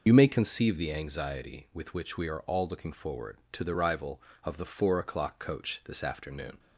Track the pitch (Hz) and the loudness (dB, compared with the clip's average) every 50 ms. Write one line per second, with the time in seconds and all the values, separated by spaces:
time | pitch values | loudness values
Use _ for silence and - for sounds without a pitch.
0 | _ 110 117 135 139 139 - 123 107 - - - 117 113 92 78 82 78 76 76 | _ 10 10 10 10 8 6 2 2 2 4 4 2 2 2 0 -4 -4 -2 -4
1 | 78 76 73 82 73 71 69 67 65 - 67 69 - _ _ 82 78 - - 90 | -4 -4 -4 -4 -4 -4 -6 -8 -8 -12 -14 -16 -18 _ _ -10 -10 -8 -8 -8
2 | 80 - - - 87 78 78 76 - - 90 92 92 82 87 - - 82 76 - | -8 -6 -6 -6 -4 -4 -4 -6 -6 -4 -2 -2 -2 -2 -6 -8 -8 -12 -12 -8
3 | - 80 69 60 57 52 - _ _ _ - - 85 85 87 87 85 85 82 71 | -8 -8 -6 -6 -8 -12 -12 _ _ _ -10 -6 -6 -4 0 0 2 2 0 -2
4 | 73 71 67 - - - - _ - 85 76 71 87 - - - 104 95 92 90 | -6 -10 -10 -12 -16 -20 -20 _ -8 -8 -6 -6 -10 -10 -2 0 2 2 4 2
5 | 85 - - 80 76 73 - _ - - 78 - - - - - _ - - - | 0 -4 -4 -4 -4 -4 -6 _ -8 -6 -6 -6 -6 -8 -8 -8 _ -8 -8 -4
6 | - 67 67 - - 69 69 69 67 65 - - _ _ _ | -4 -4 -6 -8 -12 -12 -10 -10 -12 -12 -14 -18 _ _ _